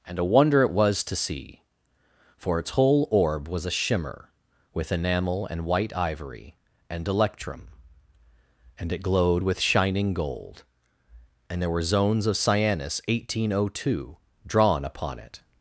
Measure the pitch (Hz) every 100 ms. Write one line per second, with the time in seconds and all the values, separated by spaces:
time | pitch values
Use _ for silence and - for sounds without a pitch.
0 | - 90 90 120 151 139 127 92 104 101
1 | - - - 73 - - _ _ _ _
2 | _ _ _ _ 92 82 82 - 135 147
3 | 143 107 82 76 73 87 87 - - 107
4 | 76 - - _ _ _ _ 87 76 87
5 | 90 90 90 92 104 82 82 90 107 90
6 | 87 76 71 58 55 _ _ _ _ 85
7 | 92 98 107 - - 65 - - - -
8 | _ _ _ _ _ _ - - 85 87
9 | 92 92 90 87 95 92 - 104 95 95
10 | 101 90 76 60 50 - _ _ _ _
11 | _ - - _ _ 90 87 85 85 101
12 | 101 110 107 95 - 104 107 92 69 -
13 | - 117 - 113 110 98 104 - 143 92
14 | 64 - _ _ - 107 107 76 69 -
15 | 73 60 55 - _ _